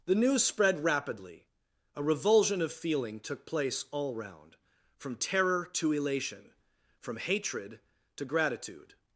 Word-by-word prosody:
The 185 +2 +3
news 250 +3 +5
spread 190 -6 +4
rapidly. 140 - -2 0.5
A 145 - -6
revulsion 200 +5 +4
of 160 -2 -1
feeling 130 -10 -3
took 140 +6 -9
place 145 -5 -2
all 145 -3 -4
round, 90 -8 -12 0.4
from 130 -4 -9
terror 185 - +1
to 160 -3 +1
elation, 145 -2 -3 0.5
from - - -8
hatred 195 - -3 0.4
to - - -6
gratitude. 385 +3 -2
155 Hz, 130 wpm, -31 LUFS, 135-190 Hz, 0.5 s, news